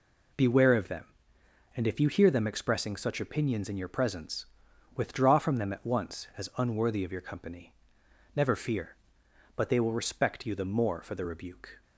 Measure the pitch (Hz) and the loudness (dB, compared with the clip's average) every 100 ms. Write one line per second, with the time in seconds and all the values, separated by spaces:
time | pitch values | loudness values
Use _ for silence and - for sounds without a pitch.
0 | _ _ _ - 127 131 131 117 92 82 | _ _ _ 2 4 8 8 6 2 -10
1 | - _ _ _ _ _ _ - 113 - | -10 _ _ _ _ _ _ -2 -2 2
2 | 147 - 196 135 107 - - 110 107 98 | 0 6 4 4 0 -2 -2 -2 -2 -4
3 | 120 - 104 156 147 113 95 98 92 - | -6 -4 -4 -2 0 -2 -4 -6 -6 -2
4 | 123 90 78 - - - - - _ - | -2 -2 -10 -12 -12 -20 -20 -20 _ -6
5 | - - 131 147 - 127 98 98 117 120 | -6 2 4 4 2 -2 -2 -4 -2 -2
6 | 123 - - - 98 - 123 107 117 104 | -2 -12 -14 -12 -8 -4 -2 0 0 0
7 | 90 92 - 85 82 87 87 _ _ _ | -4 -8 -10 -12 -12 -14 -18 _ _ _
8 | _ _ _ - 139 113 - 104 82 - | _ _ _ -2 0 0 -2 -4 -4 -16
9 | _ _ _ _ _ - 113 123 113 113 | _ _ _ _ _ -4 0 2 2 0
10 | - - 123 - 110 98 95 110 113 85 | -4 -2 -2 -2 -8 -4 -2 0 0 -2
11 | - 95 87 85 90 - - - _ | -8 -6 -6 -8 -12 -14 -20 -20 _